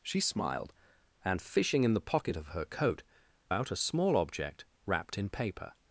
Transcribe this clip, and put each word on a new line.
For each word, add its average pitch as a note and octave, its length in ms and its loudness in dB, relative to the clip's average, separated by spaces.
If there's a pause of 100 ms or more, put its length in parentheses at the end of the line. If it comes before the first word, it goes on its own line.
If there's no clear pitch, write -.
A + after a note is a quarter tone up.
She - 180 -2
smiled, D2 540 -2 (500)
and, F#2 180 2
fishing D#3 420 2
in A#2 100 6
the G2+ 80 2
pocket - 340 0
of D2+ 140 -8
her D#2+ 160 -4
coat, - 380 -2 (440)
out G2 240 -2
a F2+ 40 -2
small F#3 420 2
object D2 480 -2 (200)
wrapped E2+ 320 -2
in G2+ 120 -2
paper. - 420 -6 (180)